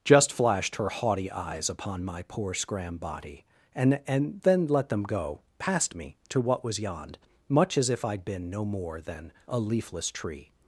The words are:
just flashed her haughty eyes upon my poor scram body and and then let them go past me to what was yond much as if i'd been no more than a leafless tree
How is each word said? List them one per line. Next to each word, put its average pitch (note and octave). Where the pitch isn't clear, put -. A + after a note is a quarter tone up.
just C#3+
flashed G#2+
her G2+
haughty F#2+
eyes E2
upon F#2
my F2+
poor G2
scram F2
body D2+
and C3+
and D3
then F#3
let C#3+
them G#2
go F2
past -
me D2+
to C3
what B2
was G#2+
yond E2+
much D3+
as B2+
if A#2+
i'd G#2
been F#2
no G#2
more F2
than D#2+
a B2
leafless G#2+
tree D2